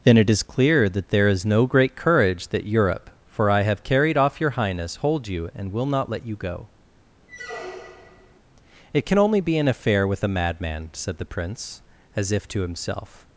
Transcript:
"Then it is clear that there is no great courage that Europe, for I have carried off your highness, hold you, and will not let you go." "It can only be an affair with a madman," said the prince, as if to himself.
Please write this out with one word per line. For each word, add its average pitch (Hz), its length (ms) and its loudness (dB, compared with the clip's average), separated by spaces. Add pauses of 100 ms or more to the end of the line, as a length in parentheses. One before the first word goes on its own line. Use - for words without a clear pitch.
"Then 113 140 8
it 110 140 6
is 107 100 2
clear 131 480 2
that 92 200 -6
there 101 200 4
is 95 160 0
no 107 220 4
great 131 280 2
courage 104 520 0
that 90 180 -4
Europe, 104 460 0 (160)
for 104 240 0
I 101 100 4
have 101 220 -2
carried 147 340 0
off 139 240 0
your 151 100 0
highness, 95 460 -4
hold 147 300 -2
you, 87 280 -6
and 98 160 -8
will 113 140 -4
not 135 260 -2
let 110 160 -8
you 110 120 -8
go." 85 320 -10 (2250)
"It 147 100 2
can 190 140 2
only 208 220 4
be 165 180 0
an 147 100 2
affair 104 380 2
with 98 160 -2
a 104 60 0
madman," 85 640 -4
said - 260 -8
the - 80 -8
prince, - 560 -10 (320)
as 98 160 -4
if 104 200 -2
to 101 120 -4
himself. 92 600 -8 (120)